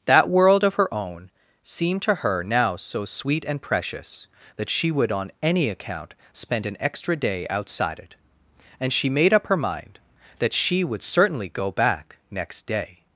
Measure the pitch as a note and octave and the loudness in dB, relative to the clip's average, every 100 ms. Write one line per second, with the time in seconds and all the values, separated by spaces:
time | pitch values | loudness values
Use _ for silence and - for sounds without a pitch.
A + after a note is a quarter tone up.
0 | - C#3 F3 F#3 F#3+ G3 G3 - F#3+ A2 | 6 4 6 6 6 6 4 2 0 0
1 | F#2 E2+ F#2 _ _ _ - - E3+ F#3+ | -4 -8 -16 _ _ _ -8 -2 0 0
2 | - F#3+ A2+ F#2 F#2 A#2 A2+ F2+ - A2 | 0 2 2 0 2 2 2 0 -2 -2
3 | G2+ - C3+ D#3 D3+ D3 - F#2+ - C#2+ | -4 -6 -2 -2 -2 -8 -2 -2 -2 -8
4 | - - - _ - - G#2+ - E3 D3 | -6 -6 -6 _ -18 -8 -4 0 0 0
5 | A2+ G2 F#2+ _ D#3 F3+ C3 F#2+ - E2+ | 0 -2 -6 _ 0 2 0 -4 -8 -10
6 | D2+ - _ - - A#2 G#2 G2+ C3+ - | -10 -18 _ -8 -4 -2 -4 -4 -6 -4
7 | - D#3+ A2 F#2 F2 G2+ G#2 - F2+ D#2 | -4 -2 0 -2 -4 -4 -4 -2 -2 -4
8 | - - _ _ _ _ - - C3 - | -16 -20 _ _ _ _ -20 -6 -2 0
9 | C3+ C3+ F3 G#3 - F#3 G#2+ D#2 - - | 0 2 4 4 2 -2 0 -6 -12 -20
10 | _ _ - _ A#2 - - F3+ E3 G#2+ | _ _ -20 _ 0 0 2 0 0 -2
11 | - D#3+ G3 D3 F#2+ - G2 F#2 A#2+ D#2+ | 0 2 2 0 -6 -4 -4 2 2 0
12 | - - _ G2 E2+ - - G#2+ F2 F2+ | -8 -20 _ -8 -6 -8 -4 -6 -6 -14
13 | _ | _